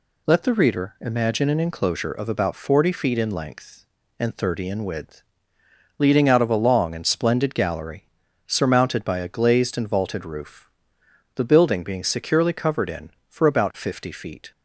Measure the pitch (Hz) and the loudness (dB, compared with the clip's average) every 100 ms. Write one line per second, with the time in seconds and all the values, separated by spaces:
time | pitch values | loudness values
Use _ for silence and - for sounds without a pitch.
0 | _ _ - 170 - 220 143 95 92 _ | _ _ 2 2 2 4 2 2 -8 _
1 | 117 117 113 113 143 151 170 - 92 80 | -6 -2 -2 0 0 0 -2 -2 -2 -2
2 | 80 - 107 104 95 - - 139 170 175 | -6 -6 -4 -2 -2 -2 2 2 2 -2
3 | 135 117 110 90 78 - - - _ _ | -2 -2 -2 -4 -8 -14 -20 -20 _ _
4 | _ _ 117 - 101 85 92 101 101 78 | _ _ -6 -2 -4 -2 -6 -6 -6 -8
5 | 71 - _ _ _ _ _ _ _ _ | -10 -20 _ _ _ _ _ _ _ _
6 | 143 143 143 127 117 110 117 120 85 82 | 4 6 6 4 4 2 2 2 0 -4
7 | 92 - 113 123 135 - 90 82 80 85 | -6 -2 0 2 0 -2 -2 -2 -8 -12
8 | _ _ _ _ _ - 135 127 127 117 | _ _ _ _ _ -2 2 2 2 -2
9 | 98 92 90 - 120 123 123 - 107 101 | -4 -4 -6 0 2 2 0 -4 -2 -2
10 | 92 101 80 76 71 - _ _ _ _ | -2 -6 -8 -10 -12 -18 _ _ _ _
11 | _ _ _ - 120 151 170 92 85 95 | _ _ _ -6 4 6 6 0 -4 -6
12 | - 120 - 160 170 170 156 151 90 78 | -6 -6 0 0 0 -2 -4 -2 -4 -6
13 | - _ _ - 156 135 101 - 104 - | -14 _ _ 0 2 2 -2 -4 -8 -8
14 | 87 - 85 76 - _ | -12 -12 -12 -14 -18 _